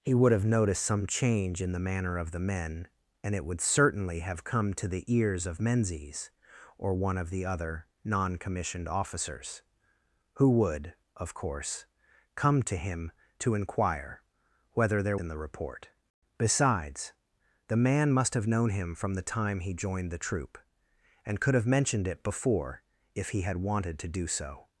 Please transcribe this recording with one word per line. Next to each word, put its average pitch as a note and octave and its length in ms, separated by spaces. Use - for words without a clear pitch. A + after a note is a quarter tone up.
He C3 120
would B2 160
have G#2 140
noticed A2 360
some G#2 240
change F#2+ 560
in F2+ 120
the F2 60
manner F#2 380
of E2+ 140
the F2 80
men, F2 480
and G2+ 120
it F2 100
would F2 160
certainly G2 580
have E2+ 240
come G#2 300
to - 140
the F2+ 180
ears G#2 400
of E2+ 160
Menzies F#2+ 680
or F#2+ 160
one F#2 240
of E2+ 100
the F#2 160
other E2 400
non F#2+ 340
commissioned F2+ 500
officers, F2+ 760
who C#3 160
would, F2 460
of - 200
course, - 500
come C#3+ 300
to - 140
him E2 340
to A#2 160
inquire F2+ 680
whether G#2+ 320
there G2+ 160
in F2 80
the D#2 120
report; D#2 500
besides, A2 760
the A2 100
man C#3 360
must B2+ 220
have G#2+ 120
known A2+ 240
him F2+ 240
from G2 200
the F#2 80
time G#2 360
he F2+ 160
joined F#2 380
the E2+ 60
troop, - 380
and G#2 160
could C3+ 140
have A#2 120
mentioned B2+ 400
it F2+ 160
before F#2 640
if G2 140
he G#2 100
had F#2 160
wanted F2+ 420
to F2+ 100
do E2+ 200
so. C#2+ 380